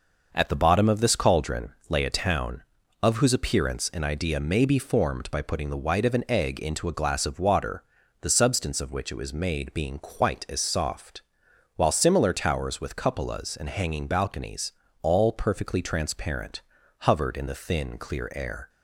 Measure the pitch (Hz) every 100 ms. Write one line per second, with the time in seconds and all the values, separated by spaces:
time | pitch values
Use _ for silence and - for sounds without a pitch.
0 | _ _ _ 82 85 71 80 90 110 104
1 | 113 - 113 85 71 58 55 _ _ 76
2 | 67 - 98 78 60 60 _ _ _ _
3 | 110 113 135 127 - 107 65 62 - 85
4 | 73 73 82 73 73 101 135 139 - 120
5 | 78 64 - 76 - 76 73 71 71 92
6 | 117 123 - 113 69 69 76 78 87 78
7 | 73 69 - 69 95 90 53 50 _ _
8 | _ _ - - 123 123 76 67 69 67
9 | - 64 65 73 90 73 67 - 71 69
10 | - - 113 64 - - - 92 73 -
11 | - - _ _ _ _ _ - 78 -
12 | 165 190 104 - - 67 67 - 69 -
13 | 131 - 64 55 - - 76 - 85 78
14 | 71 90 98 - 57 53 - _ _ _
15 | 80 90 110 - - 98 - 92 87 85
16 | 76 - - 65 52 - _ _ _ _
17 | - 95 67 65 67 - - 85 67 58
18 | - 71 58 71 64 53 - _